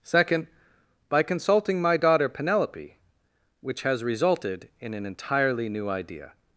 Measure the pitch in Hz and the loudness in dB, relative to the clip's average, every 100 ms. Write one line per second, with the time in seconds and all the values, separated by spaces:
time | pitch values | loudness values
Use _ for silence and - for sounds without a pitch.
0 | - 170 170 165 160 _ _ _ _ _ | 4 2 4 0 -2 _ _ _ _ _
1 | _ 143 160 185 - 208 208 185 175 165 | _ 0 0 -2 4 2 2 0 2 4
2 | 165 160 135 - 151 208 147 82 73 _ | 4 4 2 -2 0 0 0 -6 -16 _
3 | _ _ _ _ _ _ 131 127 135 127 | _ _ _ _ _ _ -8 -4 -2 -2
4 | 120 110 175 175 101 92 - _ 117 107 | -2 0 2 0 -2 -8 -12 _ -10 -8
5 | 101 92 - 139 135 120 113 107 101 95 | -8 -10 -2 0 2 0 -4 -4 -4 -4
6 | 85 80 73 _ _ | -6 -12 -16 _ _